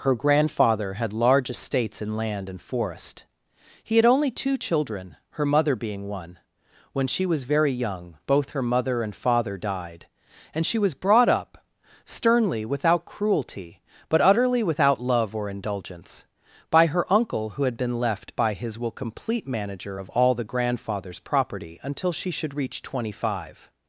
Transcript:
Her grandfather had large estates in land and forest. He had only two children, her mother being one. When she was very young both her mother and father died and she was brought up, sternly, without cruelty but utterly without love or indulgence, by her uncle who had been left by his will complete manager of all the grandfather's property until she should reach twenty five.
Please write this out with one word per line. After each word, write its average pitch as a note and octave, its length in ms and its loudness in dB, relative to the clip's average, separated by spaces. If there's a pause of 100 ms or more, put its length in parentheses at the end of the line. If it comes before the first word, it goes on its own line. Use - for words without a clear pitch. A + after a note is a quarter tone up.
Her C3 140 2
grandfather A#2 800 2
had G#2 180 -4
large B2+ 380 2
estates A#2 500 -4
in G#2+ 160 -4
land G#2 320 -4
and F#2 100 -10
forest. - 680 -6 (580)
He A3+ 140 2
had A3 80 6
only C4 260 4
two C#4 260 -2
children, A2 580 -2 (180)
her D3+ 120 -2
mother D3 300 4
being G2+ 320 -6
one. F2+ 320 -8 (520)
When C3+ 140 0
she D#3 180 -2
was E3 200 0
very D3 280 2
young F#2+ 540 -6
both C#3 240 2
her C3+ 140 -4
mother B2 400 0
and G#2 120 -4
father A2 440 0
died F2+ 480 -6 (480)
and D#3+ 100 -2
she - 140 -2
was G3 240 0
brought G#3+ 260 6
up, - 340 -2 (400)
sternly, G#3+ 640 0
without D#3 400 2
cruelty D3+ 760 -4 (260)
but D#3+ 120 4
utterly A#3+ 420 4
without D3 360 2
love A#2+ 360 0
or G#2 120 -2
indulgence, G2 760 -8 (460)
by E3 160 6
her D#3+ 260 0
uncle A#2+ 380 0
who C#3 120 -2
had B2 140 0
been B2 220 -2
left A2+ 360 -2
by A2 200 0
his A2 240 -6
will A#2 120 -2
complete F#3+ 560 -6
manager G2+ 520 -6
of G2 140 -10
all B2+ 220 4
the A2 180 -4
grandfather's A#2 680 -4
property F2+ 640 -4
until D3 300 -4
she F3+ 180 -6
should D3 220 -6
reach C#3 280 -6
twenty A#2 300 -6
five. F#2+ 580 -6 (180)